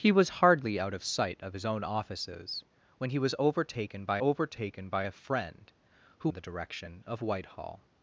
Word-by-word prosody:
He 215 - +9
was 195 -4 +5
hardly 140 - +7
out 95 +1 -2
of 95 - -9
sight - - 0
of 95 0 -8
his 95 - -8
own 110 -2 -1
offices 105 -1 -4 0.3
when 130 -1 -3
he 145 - +1
was 135 -1 +2
overtaken 125 -9 +1
by 100 +1 +1
overtaken 120 -9 0
by 95 +1 0
a 100 0 -3
friend, - - -4 0.5
who - - +1
in - - +3
the - - -12
direction 85 +5 -9
of 115 0 -6
Whitehall. 105 -4 -5
110 Hz, 185 wpm, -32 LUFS, 100-140 Hz, 0.5 s, He